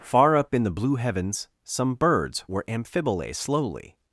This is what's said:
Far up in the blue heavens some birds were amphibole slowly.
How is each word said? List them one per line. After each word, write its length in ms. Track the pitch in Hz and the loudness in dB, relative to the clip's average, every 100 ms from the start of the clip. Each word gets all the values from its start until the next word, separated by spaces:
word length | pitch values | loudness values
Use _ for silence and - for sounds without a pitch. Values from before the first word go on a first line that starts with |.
Far 340 | - 123 147 | 2 4 6
up 180 | 151 143 | 4 2
in 100 | 123 | 0
the 80 | 110 | 0
blue 240 | 85 127 | 0 -2
heavens 520 | 135 123 92 92 101 - _ | 0 -2 -2 -4 -6 -12 _
some 320 | - - 131 | -10 -2 -2
birds 480 | 123 165 131 67 - - | 2 2 2 0 -8 -6
were 180 | 95 - | -6 -4
amphibole 680 | 113 117 180 147 92 58 | -6 -4 -4 -2 -2 -4
slowly. 640 | - - 147 127 65 - _ _ | -8 -4 -2 -2 -8 -14 _ _